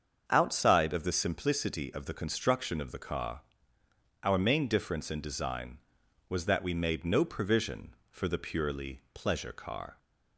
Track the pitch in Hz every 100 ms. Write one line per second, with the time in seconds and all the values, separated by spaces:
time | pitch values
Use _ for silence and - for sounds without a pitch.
0 | _ _ _ 131 175 - 113 90 80 85
1 | 87 - 90 82 143 143 82 - 67 76
2 | 71 - 80 - - 127 - 80 67 -
3 | - 69 57 60 _ _ _ _ _ _
4 | _ _ 101 95 101 151 131 104 - 80
5 | - 76 73 71 69 62 62 64 _ _
6 | _ _ _ 92 87 95 90 85 82 80
7 | 85 110 165 - 101 110 - 57 50 -
8 | _ - 92 82 - 82 73 69 67 67
9 | _ - 107 82 60 - - 53 50 -
10 | _ _ _